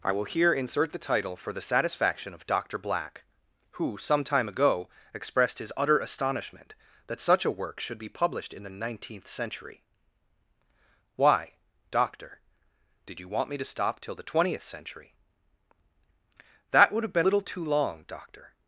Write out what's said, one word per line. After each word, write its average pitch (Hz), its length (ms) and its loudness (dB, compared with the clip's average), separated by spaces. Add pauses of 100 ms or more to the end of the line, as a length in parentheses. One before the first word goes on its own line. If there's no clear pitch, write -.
I 98 80 2
will 101 120 0
here 170 300 4
insert 139 380 0
the 180 80 -8
title 98 360 0
for 101 180 -8
the 95 80 -4
satisfaction 120 720 0
of - 140 -16
Doctor 95 320 0
Black, 87 440 -4 (480)
who, 127 260 -2
some 147 260 2
time 131 260 2
ago, 101 400 2 (240)
expressed - 460 0
his 110 180 -6
utter 143 220 4
astonishment, - 760 -4 (320)
that - 140 -6
"such 185 260 4
a 156 60 4
work 95 280 -6
should 113 200 -6
be 107 100 -8
published 147 440 -2
in 101 100 -10
the 98 60 -8
nineteenth 107 580 -8
century." - 560 -8 (1300)
Why, 123 360 4 (380)
Doctor? 117 480 -2 (680)
Did 85 140 -12
you 90 80 -10
want 107 220 0
me 143 80 -6
to 135 80 -4
stop 107 340 -2
till 101 160 -8
the - 80 -14
twentieth 165 400 0
century? - 500 -12 (1600)
That 139 200 8
would 214 120 0
have 185 100 -6
been 170 140 4
little 196 200 4
too 185 220 -6
long, 127 440 0
Doctor. - 460 -14 (140)